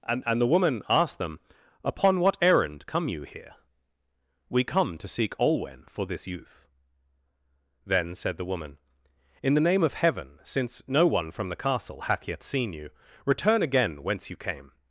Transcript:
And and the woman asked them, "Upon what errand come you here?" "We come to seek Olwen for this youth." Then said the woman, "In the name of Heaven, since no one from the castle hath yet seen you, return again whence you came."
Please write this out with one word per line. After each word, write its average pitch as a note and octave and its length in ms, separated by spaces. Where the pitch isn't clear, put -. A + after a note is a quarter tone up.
And B2 180
and A#2+ 160
the B2 120
woman E3 360
asked D3 280
them, D#2+ 220
"Upon F#3+ 360
what F3+ 220
errand G2 440
come E3+ 220
you D#2+ 160
here?" - 300
"We B2 140
come B2 340
to - 100
seek - 320
Olwen E2+ 480
for - 200
this F2+ 200
youth." - 400
Then F2+ 300
said F2+ 220
the F2+ 120
woman, D#2 280
"In C3+ 100
the D3+ 140
name F#3 160
of D3+ 100
Heaven, F2+ 500
since - 440
no C#3+ 180
one F#2 240
from F#2 200
the F2 120
castle B2 400
hath - 260
yet E2 140
seen A#2+ 320
you, D2+ 160
return G#3+ 360
again A#2+ 400
whence F#2+ 280
you F2+ 80
came." C#2+ 340